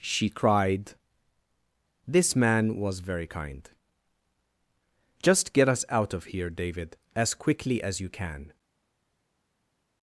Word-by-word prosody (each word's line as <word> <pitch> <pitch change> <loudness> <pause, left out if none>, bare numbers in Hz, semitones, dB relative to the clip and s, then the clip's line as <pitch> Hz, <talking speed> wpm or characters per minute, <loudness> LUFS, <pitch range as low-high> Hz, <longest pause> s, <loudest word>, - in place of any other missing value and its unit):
she 110 - 0
cried. 100 -3 +1 1.1
"This 180 0 +4
man 115 -3 +3
was 100 -2 -4
very 90 -3 -6
kind. 75 -5 -11 1.6
Just 185 +2 +5
get 135 -1 +6
us 130 -3 +2
out 110 -4 0
of 85 -3 -7
here, 90 -3 -7
David, 85 -1 -8 0.2
as 115 0 +2
quickly 130 -6 -1
as 95 -2 -4
you 95 -2 -9
can." 75 -5 -10
100 Hz, 110 wpm, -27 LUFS, 90-115 Hz, 1.6 s, get